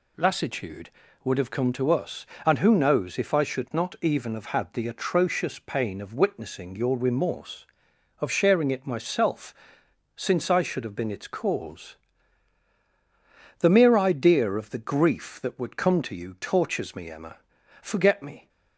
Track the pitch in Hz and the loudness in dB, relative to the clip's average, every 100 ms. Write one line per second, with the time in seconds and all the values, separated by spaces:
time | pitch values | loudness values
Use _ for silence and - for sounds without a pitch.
0 | _ - 180 - 135 - 85 78 - _ | _ -2 -2 0 -6 -6 -10 -12 -14 _
1 | _ _ 131 131 131 - 127 123 139 165 | _ _ -2 0 0 0 0 0 0 0
2 | - - - - - 151 190 208 139 135 | -2 -16 -16 -2 0 4 4 6 4 2
3 | 90 - 120 151 151 - 117 160 180 - | 0 -6 0 0 0 -4 -4 -2 -4 -2
4 | 165 143 113 110 - 131 92 - 117 117 | -2 -2 -2 -8 -4 -4 -2 -6 -6 -6
5 | - 175 180 - 170 - - 143 117 95 | -2 0 0 -2 -6 -8 -6 -2 -2 -4
6 | 98 117 202 - 107 - 90 95 123 127 | -8 0 0 0 -12 -10 -12 -2 0 2
7 | 127 123 175 80 - - _ _ _ _ | 0 0 -2 -4 -10 -18 _ _ _ _
8 | _ _ 143 - 196 185 143 131 139 117 | _ _ -4 2 4 4 2 -2 -4 -6
9 | - - 220 - - _ - _ _ _ | -6 0 0 -2 -16 _ -20 _ _ _
10 | _ - - 180 - 180 156 - 113 104 | _ -10 -2 0 2 0 0 -6 -8 -6
11 | 110 98 - - 214 156 82 80 - - | -6 -6 -10 -6 -2 -2 -6 -14 -20 -20
12 | _ _ _ _ _ _ _ _ _ _ | _ _ _ _ _ _ _ _ _ _
13 | _ _ _ _ - _ 170 208 247 226 | _ _ _ _ -20 _ 6 8 8 6
14 | 190 151 170 165 107 101 107 117 113 143 | 4 4 6 6 2 -2 -4 -10 -4 2
15 | 165 113 - - 127 - 120 - 185 180 | 2 0 -8 -8 -8 -6 -10 -2 0 2
16 | - 90 90 95 - 185 160 - 95 98 | -2 -8 -12 -12 -2 0 0 -4 -8 -10
17 | 82 80 80 - _ _ _ - - 196 | -12 -12 -14 -18 _ _ _ -20 -6 2
18 | 190 190 143 - _ _ _ | 4 2 -8 -16 _ _ _